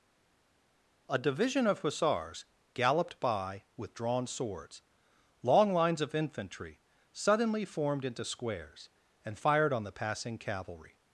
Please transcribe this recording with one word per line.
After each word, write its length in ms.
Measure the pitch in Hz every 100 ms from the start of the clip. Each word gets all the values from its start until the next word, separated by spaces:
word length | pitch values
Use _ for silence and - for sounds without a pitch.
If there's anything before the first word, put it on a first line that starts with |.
| _ _ _ _ _ _ _ _ _ _ -
A 80 | 135
division 500 | 143 135 254 269 226
of 120 | 185
hussars 640 | 156 - 160 98 80 80 - _ _
galloped 480 | - 123 156 170 -
by 420 | 131 104 95 98 _ -
with 160 | 104
drawn 340 | - 117 123 123
swords: 540 | - 120 90 71 - _ _ _ _ _ _
long 300 | 117 160 214
lines 300 | 180 170 165
of 120 | 143
infantry 680 | 156 156 - 95 - 85 78 _ _ _
suddenly 500 | - - 214 226 214
formed 400 | 202 - 143 143
into 220 | 127 117 113
squares, 640 | - 117 95 78 - - _ _ _
and 140 | 113
fired 360 | 104 151 151 151
on 120 | 123
the 80 | 101
passing 480 | - 110 104 - 113
cavalry. 580 | - 98 92 82 80 _ _